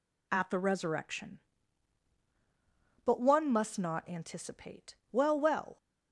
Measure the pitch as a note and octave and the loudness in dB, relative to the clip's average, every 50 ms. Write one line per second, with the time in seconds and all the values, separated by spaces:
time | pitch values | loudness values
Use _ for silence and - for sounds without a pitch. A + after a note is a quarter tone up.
0 | _ _ _ _ _ _ G3 F#3+ F#3 - - F#3 F#3 G3 F#3+ F3+ - E3 D#3 D3 | _ _ _ _ _ _ -2 -2 -2 -2 -4 -2 0 0 0 0 -2 -4 -4 -4
1 | - - - - - - F#3+ - _ _ _ _ _ _ _ _ _ _ _ _ | -6 -8 -10 -10 -10 -14 -18 -20 _ _ _ _ _ _ _ _ _ _ _ _
2 | _ _ _ _ _ _ _ _ _ _ _ _ _ _ _ _ _ _ _ _ | _ _ _ _ _ _ _ _ _ _ _ _ _ _ _ _ _ _ _ _
3 | _ B3 A#3 - B3 C4 C#4+ D#4 D#4 D4 A#3+ G#3+ G#3+ - - - F3+ E3 D#3+ D#3+ | _ 0 2 4 6 6 6 6 4 4 2 2 2 0 -2 -4 -2 -2 -2 -4
4 | - - F3 E3+ E3 - - E3+ - - - - - - - - _ - - _ | -4 -6 -10 -10 -10 -10 -12 -10 -10 -12 -14 -14 -16 -16 -16 -16 _ -20 -20 _
5 | _ _ - A#3 C#4 D4+ D4+ C#4+ C#4+ D#4 C#4+ - - - - _ _ _ _ _ | _ _ 0 2 2 2 2 2 2 2 2 2 -4 -8 -16 _ _ _ _ _
6 | _ _ | _ _